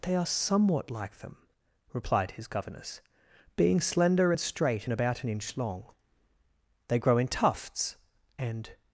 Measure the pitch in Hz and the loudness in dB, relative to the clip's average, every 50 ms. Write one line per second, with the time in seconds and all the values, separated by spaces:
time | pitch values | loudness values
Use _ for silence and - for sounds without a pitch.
0 | - 180 180 180 175 - - - - - 196 202 214 202 170 143 - - 120 110 | -2 0 0 0 0 0 -2 -2 0 2 4 4 4 4 2 0 -2 -4 -6 -8
1 | 101 95 - - - 92 - - _ _ _ _ _ _ _ _ _ _ - 123 | -8 -10 -10 -14 -16 -16 -16 -18 _ _ _ _ _ _ _ _ _ _ -8 -6
2 | - - 127 101 95 - - - 110 - - 104 - - - - - - - - | 0 2 2 2 2 0 -6 -12 -12 -4 -4 -4 -4 -4 -12 -10 -12 -12 -14 -14
3 | _ _ _ _ _ _ _ - _ - _ - 170 175 185 180 - - - 175 | _ _ _ _ _ _ _ -20 _ -12 _ 2 4 4 4 2 0 0 2 2
4 | 175 175 185 180 185 175 170 165 - - - - 165 135 117 104 - 123 117 110 | 4 4 4 4 4 4 2 0 -2 -6 -2 0 0 0 0 0 -2 -2 -2 0
5 | 120 120 120 - - 120 107 107 104 - - 131 123 110 92 92 - - - _ | 0 -2 -2 -2 -4 -4 -4 -4 -6 -8 -6 -4 -4 -4 -4 -8 -12 -18 -20 _
6 | _ _ _ _ _ _ _ _ _ _ _ _ _ _ _ _ _ - 120 123 | _ _ _ _ _ _ _ _ _ _ _ _ _ _ _ _ _ -2 -2 2
7 | - 131 120 117 127 127 - - 226 170 - - - - _ - - - - _ | 4 4 4 4 2 0 0 2 2 2 2 0 -10 -12 _ -6 -6 -6 -8 _
8 | _ _ _ _ _ _ _ - 131 120 113 110 110 - - _ _ _ | _ _ _ _ _ _ _ -6 -6 -6 -4 -6 -8 -12 -16 _ _ _